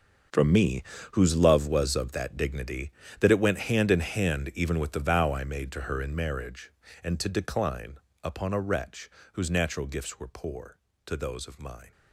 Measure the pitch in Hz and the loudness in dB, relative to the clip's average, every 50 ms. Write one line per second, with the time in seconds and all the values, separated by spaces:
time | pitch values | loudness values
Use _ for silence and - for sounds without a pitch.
0 | _ _ _ _ _ _ - 76 73 76 85 110 98 67 64 64 - - - - | _ _ _ _ _ _ 2 4 6 6 6 6 6 4 2 -2 -6 -10 -16 -16
1 | - - - - 95 82 80 80 87 80 78 73 73 73 78 73 71 67 - 69 | -16 -4 4 4 4 6 6 6 8 8 8 6 4 2 2 2 2 2 0 -2
2 | 64 64 - - 65 - - - 73 69 69 69 64 64 65 65 69 69 _ _ | -4 -4 -4 -6 -6 -6 -4 -4 -4 -4 -4 -6 -8 -8 -8 -8 -10 -12 _ _
3 | - - - - - 98 110 95 107 104 95 92 - - 117 110 107 101 95 85 | -20 -20 -2 2 6 6 6 6 4 2 2 0 -2 0 2 2 4 4 4 2
4 | 80 - - 107 101 87 76 69 71 71 - - 87 80 85 80 76 71 - 80 | 2 -2 -2 0 0 0 0 -2 -4 -6 -2 -2 -2 0 0 -2 -2 -2 -4 -4
5 | 71 78 85 87 82 73 69 67 67 71 71 69 69 65 - 73 62 69 69 65 | 0 2 2 4 2 2 0 -2 -4 -6 -6 -6 -8 -8 -8 -8 -6 -6 -6 -6
6 | 69 71 73 82 82 78 71 65 64 62 64 - - - _ _ _ - - - | -6 -4 -4 -4 -4 -4 -4 -6 -8 -10 -14 -16 -20 -20 _ _ _ -20 -20 -10
7 | - 80 87 82 - 98 95 107 98 - - 117 107 80 62 60 55 58 69 - | -4 -4 -4 -2 -2 -2 -2 -2 -4 -2 -2 0 0 0 -2 -6 -10 -14 -16 -18
8 | _ _ _ _ - 82 - - 98 95 101 101 95 98 98 69 - - - - | _ _ _ _ -8 -8 -6 -4 -4 -2 -2 -2 0 0 -2 -2 -2 -8 -14 -18
9 | - - _ - - - _ 101 92 78 87 87 82 76 - 76 69 69 69 69 | -20 -20 _ -20 -20 -10 _ -4 -2 2 2 2 2 0 -2 -6 -6 -4 -6 -6
10 | - - - _ - 65 _ - - 80 69 64 - - - _ _ _ _ _ | -6 -8 -12 _ -14 -14 _ -10 -8 -8 -8 -8 -12 -16 -20 _ _ _ _ _
11 | _ - 82 76 78 67 62 64 - - 65 - 71 65 60 58 - - _ _ | _ -8 -6 -4 -4 -6 -6 -8 -10 -12 -14 -14 -12 -12 -12 -14 -18 -20 _ _
12 | _ _ | _ _